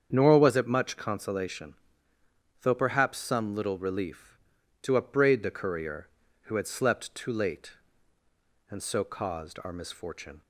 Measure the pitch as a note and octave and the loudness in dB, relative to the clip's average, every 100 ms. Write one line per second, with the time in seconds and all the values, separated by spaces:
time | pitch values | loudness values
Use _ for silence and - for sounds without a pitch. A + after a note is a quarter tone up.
0 | _ B2+ C#3+ D3+ D3 B2 A2+ B2+ B2 - | _ 6 8 10 8 4 0 -2 -2 -6
1 | - G2+ - G2 F#2 - D2+ - _ _ | -6 -6 -4 -4 -6 -10 -16 -20 _ _
2 | _ _ _ _ _ _ B2+ B2 B2+ C#3 | _ _ _ _ _ _ 0 2 2 2
3 | C3+ - - B2 G#2+ G2+ G#2 F#2+ F#2+ F#2+ | 0 -2 -4 -2 -2 -4 -2 -2 -4 -4
4 | F2 - - _ _ _ _ _ - B2 | -6 -8 -20 _ _ _ _ _ 0 0
5 | - C#3 C#3 B2+ G2+ - G2 E2+ D#2 D2+ | 2 2 4 4 0 -6 -6 -6 -6 -10
6 | - _ _ _ - A2 F#2+ - B2+ A2 | -14 _ _ _ -6 -4 -4 -2 0 0
7 | - - - A2 G2 D2 - - _ _ | -6 -12 -8 -2 -4 -4 -18 -20 _ _
8 | _ _ _ _ _ _ _ G2+ - G#2+ | _ _ _ _ _ _ _ -12 -6 -4
9 | F#2+ - G2+ E2 D#2+ - F#2 F2 E2 - | -4 -6 -6 -6 -10 -14 -12 -10 -12 -12
10 | F2 - D#2+ D2+ | -12 -12 -16 -18